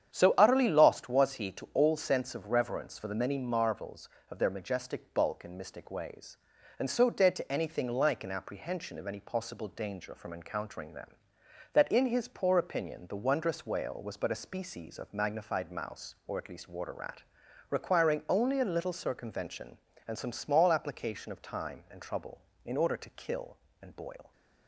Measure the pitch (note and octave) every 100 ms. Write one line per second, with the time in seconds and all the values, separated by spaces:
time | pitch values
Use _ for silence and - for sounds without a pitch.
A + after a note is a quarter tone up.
0 | _ - F#3+ - A3 C4 A#3+ D3+ D3 -
1 | - B2+ C3 - G2 - - - D3+ D#3
2 | - C3 A#2+ A2+ G2+ A#2+ A#2+ F2+ B1+ -
3 | G2+ G#2+ B2+ C#3 B2 A#2 A2+ G#2 E2+ E2+
4 | - - _ F#2 G2+ F#2+ F2+ B2+ - C#3+
5 | - - E2+ D#2+ F2+ F2+ F#2 F2 - F#2
6 | E2 - - - _ _ - - C3+ -
7 | A#3+ F3 F#3+ - - C#3+ D#3+ - B2+ B2
8 | D3 B2+ G2+ F#2+ - G2+ - F3+ - D#2
9 | F#2+ G2+ - A#2 - G#2+ G#2 - G#2+ G2
10 | - - - E2+ - G#2+ G#2+ - D#2 D#2
11 | - _ _ _ _ - - D3 D3 A3+
12 | C4 A#3+ - - F#3 F#3 F3 B2+ F2 A#1+
13 | F2 G#2 A#2 D3+ E3 D#3 - F#2+ B1 A#1
14 | G#2 - A2+ G#2+ - F#3+ F3+ - E2 -
15 | - G2+ G#2+ G#2+ - G2+ F2 F2 - -
16 | - - - G2 F#2+ F2+ - F2 D#2 C2+
17 | G1+ - _ _ - - _ E3 - F3
18 | E3 D3+ - F#3+ B3 C#4 A#3 E3+ F#3 E3+
19 | D3 B2 A#2 G2+ F2+ - A#1+ - _ _
20 | - A2 B2 - - C#3+ F3+ D#3+ D3+ -
21 | A#2 G#2 - G2 - A2 D#2+ C#2 - F#2
22 | - G2 - - _ _ - C3+ D#3+ A#2+
23 | - - - F2 - - _ _ F#2 -
24 | D#2 - - _ _ _